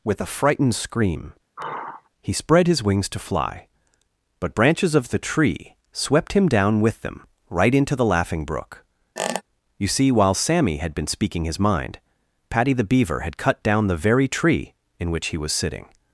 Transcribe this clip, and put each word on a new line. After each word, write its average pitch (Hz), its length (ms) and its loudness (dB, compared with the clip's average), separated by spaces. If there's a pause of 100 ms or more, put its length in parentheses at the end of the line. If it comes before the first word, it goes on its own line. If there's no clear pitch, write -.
With - 160 -2
a 202 60 -4
frightened 135 480 0
scream, - 600 -4 (880)
he - 100 -6
spread 170 340 2
his 165 160 0
wings 101 280 0
to - 80 -8
fly, - 480 -4 (720)
but 85 140 -6
branches 151 400 2
of 143 160 2
the 101 80 -2
tree - 580 -2 (160)
swept - 400 0
him 202 160 4
down 107 320 2
with 107 220 0
them - 240 -12 (240)
right 104 240 2
into 139 200 2
the 123 120 2
Laughing 85 400 0
Brook. - 360 -10 (960)
You 101 100 -2
see 135 240 2
while 98 220 4
Sammy 131 440 0
had 76 180 -6
been 78 120 -4
speaking 87 380 -2
his 82 140 -4
mind, 92 400 -2 (500)
Paddy 123 240 0
the 120 160 0
Beaver 104 300 2
had 73 180 -8
cut - 240 -2
down 107 260 2
the 85 140 0
very 123 260 2
tree 135 460 -2 (260)
in 87 120 -2
which 82 160 -4
he 87 100 -6
was 76 160 -4
sitting. 64 360 -6 (240)